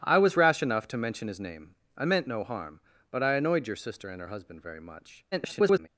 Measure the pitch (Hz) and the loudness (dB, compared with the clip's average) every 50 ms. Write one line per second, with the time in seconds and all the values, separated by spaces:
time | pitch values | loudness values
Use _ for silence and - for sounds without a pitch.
0 | - - 156 190 196 190 - 175 165 160 151 - 147 127 113 110 - - - 120 | 2 6 6 6 6 6 6 6 6 6 6 4 0 0 0 0 -2 -4 -6 -4
1 | 113 117 110 - 113 104 95 90 101 90 82 78 78 87 _ _ _ _ _ - | -4 -4 -4 -6 -8 -8 -8 -8 -8 -10 -10 -12 -16 -20 _ _ _ _ _ -4
2 | 135 170 190 180 143 131 117 107 95 - 120 101 82 76 78 78 _ _ _ _ | 0 0 0 0 0 -2 -6 -6 -4 -6 -6 -8 -8 -10 -14 -18 _ _ _ _
3 | _ _ - 127 131 135 139 139 143 165 175 165 123 110 104 - - 117 104 - | _ _ -4 -2 0 0 2 2 2 2 0 0 0 -4 -8 -6 -8 -10 -10 -10
4 | - 98 92 90 87 85 104 104 92 _ - 82 - 85 80 80 80 85 80 82 | -12 -12 -10 -12 -10 -10 -10 -12 -12 _ -20 -16 -14 -14 -14 -14 -16 -16 -18 -18
5 | _ - - - _ _ 196 180 - - - - 208 190 196 185 - - _ | _ -20 -20 -20 _ _ -6 -6 -6 -6 0 2 4 4 4 2 0 -6 _